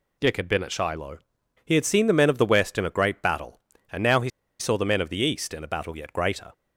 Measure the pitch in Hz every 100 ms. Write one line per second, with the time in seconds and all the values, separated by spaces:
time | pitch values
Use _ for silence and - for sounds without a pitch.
0 | _ _ 139 - 90 98 90 - 87 80
1 | 71 78 _ _ _ _ - 160 - 202
2 | 226 160 147 131 110 104 95 - 90 98
3 | 101 98 92 78 71 _ _ _ _ 87
4 | 117 127 123 _ _ _ - 107 101 104
5 | 82 90 143 123 - 80 78 82 82 78
6 | 73 - 90 98 - _ _